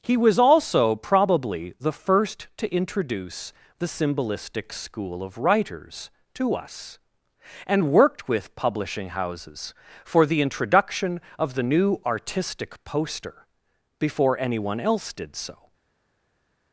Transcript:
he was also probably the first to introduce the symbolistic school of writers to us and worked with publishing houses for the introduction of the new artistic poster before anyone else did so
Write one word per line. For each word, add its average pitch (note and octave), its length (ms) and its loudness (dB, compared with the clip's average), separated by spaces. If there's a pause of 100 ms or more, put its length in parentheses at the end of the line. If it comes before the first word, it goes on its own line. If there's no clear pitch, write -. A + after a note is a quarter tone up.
he B3 140 2
was A3 220 6
also B3 560 6
probably B2 840 0
the D3 140 -2
first - 540 0 (100)
to - 160 -4
introduce C3 800 -4 (240)
the E3+ 100 -4
symbolistic B2+ 880 -2
school F2+ 480 -8
of F#2+ 160 -8
writers C#3+ 720 -2 (240)
to B3+ 220 -2
us - 420 -14 (720)
and G3 240 2
worked A3+ 360 4
with A2 280 -2
publishing G2+ 540 -2
houses F2 680 -8 (280)
for E3 220 4
the D3+ 160 0
introduction E3 800 0 (160)
of C#3 160 -2
the B2+ 100 0
new E3+ 400 2
artistic - 800 -6
poster - 600 -6 (540)
before C#3+ 400 2
anyone A2+ 400 -2
else G#3 340 -2
did D2+ 220 -12
so - 320 -14 (1040)